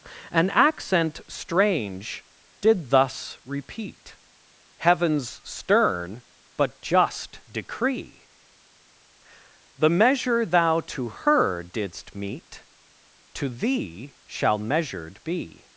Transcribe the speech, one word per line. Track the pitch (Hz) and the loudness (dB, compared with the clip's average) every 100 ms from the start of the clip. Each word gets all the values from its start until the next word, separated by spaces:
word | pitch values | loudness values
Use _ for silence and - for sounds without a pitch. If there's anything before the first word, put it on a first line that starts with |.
| - - - | -20 -20 -2
An | 165 185 | 0 2
accent | - 285 - - 175 165 - - | 4 4 2 0 2 2 -4 -14
strange | - - 170 208 165 104 95 104 - _ _ _ _ | -14 -2 2 2 0 -4 -6 -10 -12 _ _ _ _
did | 208 208 131 | 2 2 4
thus | 135 131 - - - | 4 4 -2 -12 -14
repeat | 123 139 - - 208 - - - _ _ _ _ _ _ | -8 -8 -8 -10 -10 -12 -20 -20 _ _ _ _ _ _
Heaven's | 170 170 170 151 123 - | 4 4 4 2 -2 -12
stern | - - - 214 196 90 87 113 _ _ _ - | -14 -14 2 4 4 0 -6 -10 _ _ _ -2
but | 135 - | -2 -2
just | - 185 160 - - - - | 2 4 4 -2 -14 -16 -10
decree: | 107 101 - 254 240 - - _ _ _ _ _ _ _ _ _ _ _ - - _ _ - | -10 -8 -4 -2 -2 -10 -18 _ _ _ _ _ _ _ _ _ _ _ -20 -20 _ _ 0
"The | 156 | 2
measure | 170 233 277 254 233 208 | 6 4 4 0 0 2
thou | 175 165 165 | 2 4 0
to | - - 120 | -2 -6 -6
her | - - 294 110 87 | -2 2 2 2 -2
didst | 87 113 98 - - | -6 -4 -4 -8 -14
mete, | 101 101 143 _ - _ _ _ _ _ _ _ | -8 -6 -8 _ -20 _ _ _ _ _ _ _
To | - 135 | -6 -6
thee | 120 220 262 98 85 139 _ _ | -2 -2 -2 -4 -8 -16 _ _
shall | - 127 107 | -2 0 2
measured | 107 151 160 90 80 98 | 0 -2 -2 -8 -10 -12
be!" | - 175 85 82 _ | -6 -6 -6 -14 _